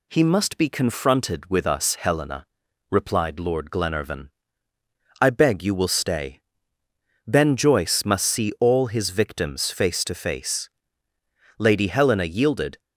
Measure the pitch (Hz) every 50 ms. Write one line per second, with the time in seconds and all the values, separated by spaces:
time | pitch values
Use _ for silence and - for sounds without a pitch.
0 | _ _ - 160 160 160 170 208 - - - - 160 135 - - 131 120 - -
1 | - 139 131 135 - - 90 76 - - 92 90 76 80 71 71 - - - -
2 | - 92 85 80 73 71 69 69 - _ _ _ _ _ _ _ _ _ - 101
3 | - - 104 92 82 80 76 80 87 87 82 78 73 76 - 92 87 82 80 76
4 | 73 71 76 67 69 - _ _ _ _ _ _ _ _ _ _ _ _ _ _
5 | _ _ _ _ 127 131 123 - 156 135 104 85 90 101 98 90 92 90 - -
6 | - 101 87 78 71 67 65 _ _ _ _ _ _ _ _ _ _ _ _ _
7 | _ _ _ _ _ - 117 143 151 151 135 110 - 147 135 104 82 - - -
8 | - 101 101 95 - - - - 110 104 - _ 120 120 123 131 131 113 104 117
9 | 104 90 92 101 107 - - - 87 73 67 - - - - - 107 90 - -
10 | - - 90 - - 87 71 65 - - - - - _ _ _ _ _ _ _
11 | _ _ _ _ _ _ _ _ _ _ _ - 107 113 107 95 104 92 85 131
12 | 147 135 113 98 90 85 82 104 135 151 135 - 76 71 - _ _ _ _